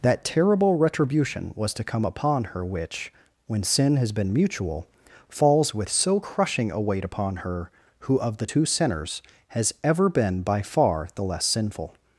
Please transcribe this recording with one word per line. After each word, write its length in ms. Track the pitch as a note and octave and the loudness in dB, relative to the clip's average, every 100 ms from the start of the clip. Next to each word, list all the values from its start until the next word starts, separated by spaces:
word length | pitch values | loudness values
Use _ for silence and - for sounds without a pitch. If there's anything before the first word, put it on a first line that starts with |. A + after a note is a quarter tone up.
That 220 | B2 - | 4 2
terrible 520 | - D#3+ F#3+ G3+ G3 E3+ | 0 2 4 4 4 4
retribution 760 | D#3 - C3+ D3+ C3+ - G#2+ | 2 2 2 2 0 -4 -10
was 180 | G#2+ G#2+ | -4 -4
to 80 | - | -4
come 220 | A2+ A#2 | -4 0
upon 400 | G#2 - D3 C#3+ | -2 0 0 0
her 200 | A2 F2+ | -2 -6
which, 480 | F2+ F#2 E2 - - _ _ _ - | -6 -6 -6 -10 -12 _ _ _ -4
when 160 | A2 | -2
sin 340 | G2 - C#3 C#3+ | 0 2 4 4
has 140 | A#2 | 0
been 220 | G#2+ F#2+ | 0 0
mutual, 540 | A2+ G3 - F2+ D#2 - _ - - _ | 2 2 0 -6 -6 -10 _ -20 -20 _
falls 440 | - D3 D3+ D3 | 2 4 6 2
with 140 | A2 G2 | -2 -4
so 320 | - F#3 G3 | -2 0 0
crushing 540 | G3 - F#3+ - A2 | -2 -2 0 0 -2
a 80 | F2 | -2
weight 240 | G#2 G2 | -2 -2
upon 340 | F#2 - G2 F2+ | -4 -4 -4 -4
her 340 | F#2 F2+ F2 _ _ _ | -6 -6 -8 _ _ _
who 180 | - C3 | 0 0
of 180 | A2+ G#2+ | 0 -4
the 100 | |
two 200 | G#2+ D3 | -2 0
sinners 580 | D#3 - D#3 D#2+ D#2 - _ _ _ | 0 0 0 0 -6 -10 _ _ _
has 240 | - A2 - | -2 -2 0
ever 260 | D3 E3 F#3+ | 0 2 2
been 340 | D#3+ G#2 F#2 | 2 0 0
by 200 | F2+ G#2 | 0 0
far 460 | G2 - A#2+ D#2+ D#2 | 0 2 2 2 -4
the 80 | - | -6
less 220 | F#2+ E2+ | -4 -2
sinful. 500 | - A2+ G#2+ F#2+ D#2+ _ _ | -2 -2 -2 -6 -12 _ _